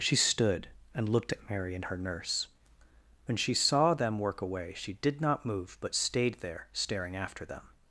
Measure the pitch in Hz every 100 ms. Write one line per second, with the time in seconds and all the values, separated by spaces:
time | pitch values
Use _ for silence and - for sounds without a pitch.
0 | - 135 - - 110 87 - - - -
1 | 107 117 - - - 101 92 90 - 92
2 | 92 85 - - - _ _ - - -
3 | - - - 110 - 123 - 143 165 151
4 | 117 107 104 - 92 92 87 92 - 95
5 | 143 143 156 143 120 101 90 - - -
6 | - 127 123 104 90 82 - - - 101
7 | 90 95 95 - - 71 - - _